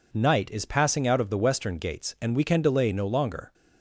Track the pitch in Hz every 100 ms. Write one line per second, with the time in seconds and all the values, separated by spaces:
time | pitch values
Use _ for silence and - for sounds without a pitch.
0 | _ 107 127 135 - 107 - 143 147 156
1 | 123 127 104 101 117 131 107 82 90 -
2 | - - 117 120 151 170 151 131 120 98
3 | 101 123 131 85 - _ _ _